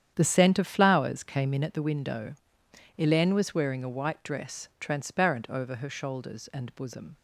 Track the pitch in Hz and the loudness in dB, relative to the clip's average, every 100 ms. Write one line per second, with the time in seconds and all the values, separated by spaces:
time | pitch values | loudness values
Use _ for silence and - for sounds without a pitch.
0 | _ - 156 - 185 185 175 - 196 175 | _ 0 2 6 6 4 -2 4 6 6
1 | 127 127 - 139 135 139 156 - 151 147 | 2 -6 -4 -2 0 0 -2 -2 -4 -4
2 | 131 120 107 - _ _ _ - - - | -4 -6 -8 -14 _ _ _ -20 -20 0
3 | 151 160 175 202 196 170 139 131 127 123 | 4 4 4 2 0 -2 -2 -4 -6 -4
4 | 147 - - 143 139 - - _ - 143 | -4 -6 -8 -8 -8 -14 -16 _ -4 -4
5 | - - 185 127 - 131 123 123 139 - | -2 2 2 2 -4 -6 -6 -6 -8 -6
6 | 139 131 - 110 - 135 120 - 131 - | -6 -6 -10 -14 -12 -10 -10 -10 -10 -10
7 | - 160 | -16 -18